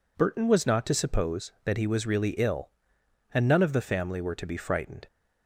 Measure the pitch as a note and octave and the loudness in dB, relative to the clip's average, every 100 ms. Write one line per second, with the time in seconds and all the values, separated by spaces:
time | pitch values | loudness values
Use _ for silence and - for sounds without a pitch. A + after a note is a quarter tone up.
0 | _ - E3+ - A3+ G3+ - A2 - D3 | _ 0 0 2 2 2 4 0 2 -2
1 | D3+ - E2 E2+ - _ - G#2+ G#2+ A2 | 2 0 0 -4 -8 _ -4 0 0 0
2 | A2 G#2 G#2 - A#2 D2 - _ _ _ | 0 0 0 0 0 0 -8 _ _ _
3 | _ _ _ B2+ B2 D#3+ F3+ C3+ - F#2+ | _ _ _ 0 4 4 4 0 -2 -4
4 | F2+ F#2 F2 E2+ E2+ E2+ - F2 - F2 | -2 -4 -4 -6 -6 -8 -4 -4 -4 -14
5 | - _ _ _ | -18 _ _ _